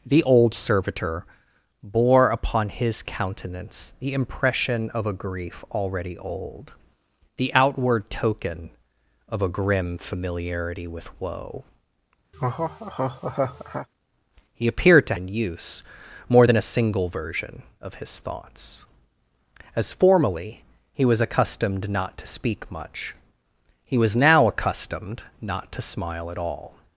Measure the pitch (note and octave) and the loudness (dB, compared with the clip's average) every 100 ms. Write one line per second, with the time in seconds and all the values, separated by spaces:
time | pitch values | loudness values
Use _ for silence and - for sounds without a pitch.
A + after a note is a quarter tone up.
0 | A#2+ D3 C3+ B2 A#2 - - G2+ F#2 - | 2 2 6 6 6 4 2 2 0 -6
1 | F2 E2 - _ _ _ _ _ G#2 A#2+ | -6 -6 -10 _ _ _ _ _ -4 0
2 | A#2+ B2+ A#2+ A2+ - A2+ G#2 - A#2 A2 | 4 6 4 0 -2 -2 -2 -2 0 0
3 | - - F#2+ G2 F#2 F2+ F2+ - - - | -2 -4 -4 -4 -10 -10 -4 0 0 -2
4 | C3+ C3+ B2+ - C3 - - A#2 A2 A#2 | -6 -4 -4 0 0 0 -2 -2 -2 -4
5 | G#2+ G2 G2 F#2 F2 - - A2 G2 F#2 | -4 -4 -6 -6 -8 -12 -8 -4 -2 -4
6 | F2+ F2 F#2 F#2 F#2 - D3 - _ _ | -6 -8 -8 -8 -8 -12 -18 -20 _ _
7 | _ _ _ - B2+ - C3+ C3+ B2+ A#2 | _ _ _ -6 0 4 4 2 0 0
8 | - - A#2 G#2+ F2+ E2 E2 _ _ _ | -2 -2 -2 -2 -6 -8 -12 _ _ _
9 | _ _ _ G#2+ F#2+ F2+ G2 G2 F2 F2 | _ _ _ -4 -2 0 0 0 0 -6
10 | - F#2 F2+ F2 F2 F2 E2+ F2+ E2+ E2 | -8 -6 -4 -4 -4 -4 -6 -8 -10 -12
11 | - - F2+ F2 - - - _ _ _ | -14 -10 -10 -8 -12 -14 -16 _ _ _
12 | _ _ _ - B2+ A#2+ D#3+ - G#3+ - | _ _ _ -6 -6 -4 -6 -6 -14 -6
13 | C3 C3 B2 C3 B2+ - - C#3 C3 _ | -6 -6 -8 -4 -4 -4 -12 -12 -12 _
14 | _ _ _ _ _ _ A#2 - F3 E3 | _ _ _ _ _ _ -4 2 6 6
15 | - F#2+ F#2 G#2+ G#2 D#2+ - - - - | 6 -4 -4 -4 -4 -4 -4 -4 -8 -20
16 | - - - B2 B2 A2+ - - A2+ G2+ | -20 -20 6 8 8 6 4 4 2 0
17 | F2+ E2 E2 - - - - _ F#2+ - | -2 -4 -6 -8 -10 -16 -20 _ -14 -8
18 | - - - - - - - - - _ | -4 -4 -4 -10 -12 -8 -6 -6 -10 _
19 | _ _ _ _ _ _ - - - - | _ _ _ _ _ _ -8 0 0 4
20 | F#3 F#3 A#2+ E2+ F#2+ - _ _ _ - | 6 6 4 0 -8 -14 _ _ _ 0
21 | B2+ A2 A2+ - A#2 - G#2+ F#2+ G2+ G2+ | 4 4 2 2 2 2 -2 -2 -2 -4
22 | F#2+ - - - A#2+ G#2 - E2 - - | -4 -4 -2 0 -2 -6 -10 -12 -12 -12
23 | - - _ _ _ _ _ _ _ B2+ | -12 -14 _ _ _ _ _ _ _ 2
24 | A2 A2+ D3 D#3+ A2+ - G2 - - E2 | 2 4 6 6 6 2 -2 -2 -4 -6
25 | F#2+ A#2 - _ G#2 F#2 - - - - | -8 -12 -14 _ -6 -6 -6 -2 -2 0
26 | E2+ E2 E2+ F#2 E2+ D2 - - _ | -4 -6 -8 -6 -6 -6 -12 -20 _